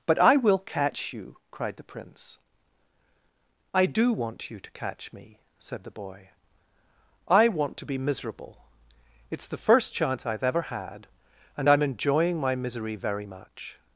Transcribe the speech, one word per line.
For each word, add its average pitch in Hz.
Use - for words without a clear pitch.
"But -
I 226
will 214
catch -
you," 117
cried 107
the -
prince. -
"I 185
do 220
want 117
you 104
to -
catch -
me," 101
said 107
the 107
boy. 95
"I 220
want 156
to 135
be 135
miserable. 131
It's -
the -
first -
chance 131
I've 110
ever 131
had, 104
and 139
I'm 143
enjoying 147
my 131
misery 117
very 104
much." -